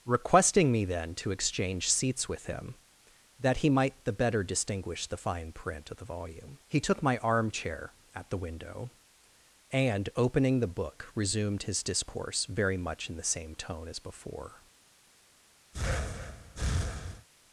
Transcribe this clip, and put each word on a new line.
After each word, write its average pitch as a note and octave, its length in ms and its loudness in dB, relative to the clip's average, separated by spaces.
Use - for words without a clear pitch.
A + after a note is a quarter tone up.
Requesting D#3 640 6
me A2 120 4
then E2+ 320 -2
to - 140 -4
exchange F#2+ 600 0
seats - 360 2
with - 200 -6
him, - 260 -8
that - 180 2
he D#3+ 120 4
might C3+ 340 2
the A#2 100 -2
better A2 300 2
distinguish F#2 640 -4
the F2 120 -6
fine E2+ 360 -4
print D#2 400 -10
of - 60 -10
the F#2+ 80 -14
volume, E2+ 540 -12
he D3+ 100 2
took - 240 0
my B2+ 140 4
armchair A2 720 0
at F2+ 140 -10
the G2+ 80 -2
window, F2 520 -8
and, A#2 440 2
opening C3 460 4
the A2 60 2
book, F2 480 -6
resumed G#2 480 0
his - 200 -4
discourse - 640 -4
very F#2+ 320 0
much E2+ 320 -6
in E2+ 80 -6
the E2 60 -10
same D#2+ 320 -4
tone E2 340 -8
as E2 100 -10
before. - 640 -12